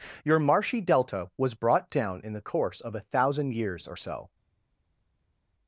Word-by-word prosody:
Your 155 Hz, +1 st, +6 dB
marshy 190 Hz, -, +3 dB
delta 105 Hz, -, +2 dB
was 130 Hz, -2 st, 0 dB
brought 115 Hz, +1 st, +2 dB
down 105 Hz, -11 st, -2 dB
in 110 Hz, 0 st, -9 dB
the 105 Hz, -, -8 dB
course -, -, -2 dB
of 115 Hz, -1 st, -9 dB
a 110 Hz, -1 st, -8 dB
thousand 135 Hz, +3 st, +1 dB
years 105 Hz, -7 st, -4 dB
or -, -, -11 dB
so. -, -, -8 dB
120 Hz, 160 wpm, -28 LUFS, 105-145 Hz, -, Your